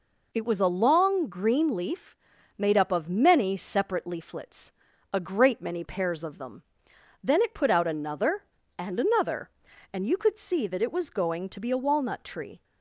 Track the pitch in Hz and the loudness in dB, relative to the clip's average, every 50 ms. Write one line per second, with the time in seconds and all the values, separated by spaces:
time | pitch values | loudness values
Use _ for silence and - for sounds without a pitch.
0 | _ _ _ _ _ _ _ 226 220 233 220 175 196 180 180 185 220 262 311 349 | _ _ _ _ _ _ _ -4 -2 0 0 2 2 2 2 4 4 6 6 6
1 | 381 392 392 381 320 202 175 180 190 220 240 285 320 311 226 175 175 208 339 - | 6 4 2 0 0 -2 -4 -2 0 2 2 4 2 2 0 -2 -2 -4 -4 -6
2 | - - _ _ _ _ _ _ _ _ _ - 202 202 202 202 185 - 185 170 | -10 -20 _ _ _ _ _ _ _ _ _ -2 0 4 4 4 4 4 2 -2
3 | 156 165 180 208 262 349 359 294 202 190 196 185 - - - 196 196 - 190 175 | 0 -2 0 4 6 6 6 6 4 0 -2 -2 -2 0 0 0 0 0 -4 -6
4 | - 175 175 170 - - - 151 - _ - - - - _ _ _ _ _ _ | -4 -6 -8 -8 -8 -10 -12 -12 -12 _ -12 -10 -10 -12 _ _ _ _ _ _
5 | _ _ - 196 175 165 190 202 254 277 240 - 175 175 170 170 170 - - - | _ _ -4 -4 -4 -2 2 4 4 4 4 0 -6 -6 -6 -6 -8 -8 -4 -2
6 | 190 180 170 151 165 156 139 185 139 123 104 - _ _ _ _ _ _ _ _ | -2 -2 -2 -4 -8 -10 -10 -10 -12 -12 -12 -16 _ _ _ _ _ _ _ _
7 | _ _ _ _ - 185 285 370 466 440 _ - 311 247 196 170 170 165 156 151 | _ _ _ _ -2 0 2 2 2 0 _ -2 2 2 4 2 2 0 -2 -4
8 | 147 151 151 147 202 269 381 415 _ _ _ _ _ _ _ - 180 196 180 202 | -4 -6 -2 0 0 0 0 -2 _ _ _ _ _ _ _ -10 -8 -6 -4 0
9 | 277 415 466 440 349 - 135 - - _ _ _ _ _ - - - _ - 185 | 0 2 2 2 2 0 -4 -6 -8 _ _ _ _ _ -20 -20 -18 _ -6 -4
10 | 190 220 330 381 - 427 427 - - - 359 320 233 180 165 180 214 247 - 359 | -2 -2 -2 2 0 0 0 0 -4 -2 -2 -2 -2 -2 -2 -2 -2 -2 -2 -4
11 | 339 - _ 208 175 165 165 170 185 190 - 202 196 240 254 262 247 285 294 302 | -6 -4 _ -2 -2 -2 -2 -4 -6 -8 -8 -8 -4 -4 -4 -2 0 0 0 0
12 | 269 240 - - _ - - 170 147 95 - - _ _ _ _ | 0 -2 -6 -6 _ -12 -10 -10 -10 -10 -12 -20 _ _ _ _